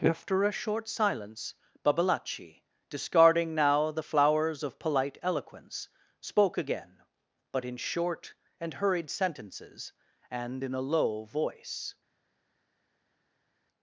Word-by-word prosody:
After 190 +4 +2
a 205 - +4
short 220 +2 -3
silence, 110 - -1 0.3
Babalatchi, 170 +5 0 0.3
discarding 165 -1 +6
now 150 0 +4
the 160 - -3
flowers 155 0 +3
of 145 -5 -5
polite 140 -3 0
eloquence, 175 -7 -4 0.3
spoke - - +3
again, - - -4 0.5
but 130 -1 -2
in 125 0 -6
short 170 +7 -3 0.3
and 165 -1 -5
hurried 180 -6 0
sentences 155 - -5 0.4
and 125 +1 -5
in 130 -1 -3
a 130 - -1
low 130 -7 0
voice. 150 +8 -4
155 Hz, 110 wpm, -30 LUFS, 130-170 Hz, 0.5 s, discarding